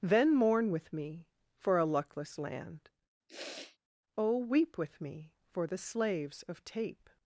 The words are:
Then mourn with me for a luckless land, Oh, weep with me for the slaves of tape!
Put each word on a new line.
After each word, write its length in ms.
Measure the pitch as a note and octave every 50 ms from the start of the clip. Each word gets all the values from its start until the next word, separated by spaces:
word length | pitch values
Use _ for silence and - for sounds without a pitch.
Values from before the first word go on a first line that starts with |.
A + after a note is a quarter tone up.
Then 320 | - E3+ G3 A3+ C4+ D#4+ D#4
mourn 380 | C4 A#3 A3 A3+ A3+ A#3 G#3+
with 200 | E3+ D#3+ - -
me 360 | - D#3 D3 D3+ D#3 E3+ E3 _ _ _ _ _ _ _
for 180 | - G3+ F#3
a 80 | F3 E3
luckless 540 | D#3+ D3+ C#3+ D3 _ - D3 D3+ - - -
land, 500 | D3 C#3 B2+ B2+ D#3 - E3 D#3 _ - _ _ _ _ _ _ _ _ - - - - - - - - _ _ _ _ _ _ _ _ _
Oh, 200 | G#3+ G#3+ A3 A#3+
weep 400 | B3+ B3 A3+ B3+ D4+ E4 D#4+ -
with 220 | - D#3+ - - -
me 360 | D#3+ C#3 - D3+ D#3 D#3 _ _ _ _
for 160 | _ F#3 E3+
the 100 | D#3+ F#3
slaves 680 | F#3 - - - A3+ A3+ G#3+ F#3+ D#3+ D3 C#3+ - - -
of 180 | - E3+ - _
tape! 460 | - - A3+ A3+ F#3+ - _ _ - _ _ _